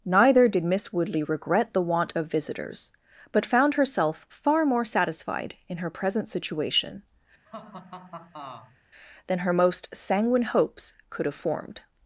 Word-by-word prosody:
Neither 245 +7 +7
did 190 -6 -1
Miss 185 +4 0
Woodley 165 -3 -2
regret 200 +9 -1
the 190 - +2
want 170 -1 -1
of 165 -1 -4
visitors, 155 -1 -3 0.4
but 215 - +2
found 275 +4 +3
herself 190 - +1
far 310 +2 +1
more 240 -4 +1
satisfied 175 -7 -1
in 180 - -9
her 170 -1 -6
present 195 +5 -2
situation, - - -1 2.2
than 185 0 -2
her 180 -1 -1
most 180 0 +2
sanguine 235 +6 +2
hopes - - 0 0.2
could - - -6
have - - -3
formed. - - -6
190 Hz, 135 wpm, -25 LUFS, 170-240 Hz, 2.2 s, Neither